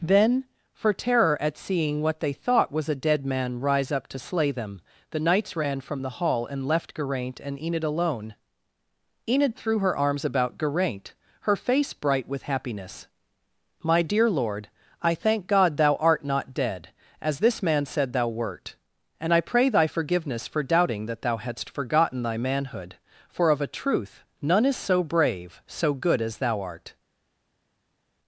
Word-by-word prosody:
Then, 215 +9 +4 0.3
for 215 -1 +1
terror 225 -8 +3
at 150 0 -2
seeing 155 -5 -1
what 155 0 -1
they 145 -3 0
thought 245 - +2
was 155 +1 -3
a 150 - +1
dead 150 +1 +1
man 130 -2 -2
rise 140 0 +1
up 135 -2 -2
to 135 - -8
slay 155 +2 0
them, 105 -8 -6 0.3
the 155 - -2
knights 180 +6 +2
ran 145 -4 -1
from 135 +1 -6
the 130 -1 -6
hall 145 -9 0
and 135 -1 -5
left 160 +2 -1
Geraint 130 -4 -4
and 140 0 -7
Enid 165 0 -2
alone. 150 -9 -1 1.0
Enid 270 -1 +3
threw 220 -3 -1
her 195 -3 +1
arms 145 0 0
about 125 -2 0
Geraint, 150 - -2 0.3
her 205 - +3
face 265 +7 0
bright 135 -4 0
with 140 -1 -5
happiness. 120 -9 -5 0.8
'My 165 +1 +4
dear 210 +7 +3
lord, 110 - -2 0.3
I 170 - +4
thank 220 +3 0
God 185 -6 +4
thou 150 -1 +5
art 160 -2 +3
not 140 -2 -2
dead, 110 - -3 0.3
as 150 -2 -2
this 230 -1 +3
man 155 -5 +2
said 140 -3 -2
thou 120 -2 +2
wert. 115 -5 -6 0.4
And 165 +2 +2
I 170 - +6
pray 245 +7 +3
thy 200 -10 +5
forgiveness 155 -6 -2
for 150 -2 -2
doubting 150 -8 +2
that 115 0 -6
thou 120 -3 0
hadst 120 +2 -6
forgotten 140 -1 +1
thy 115 -1 -2
manhood, 130 -8 -4 0.3
for 170 -3 +2
of 150 -1 +3
a 145 - -1
truth 275 - -3 0.2
none 175 - +3
is 275 -1 +2
so 180 -2 +2
brave, 115 - 0
so 155 -3 0
good 140 -2 +1
as 115 0 -4
thou 115 -6 -1
art.' 90 -3 -10
150 Hz, 175 wpm, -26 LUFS, 130-170 Hz, 1.0 s, I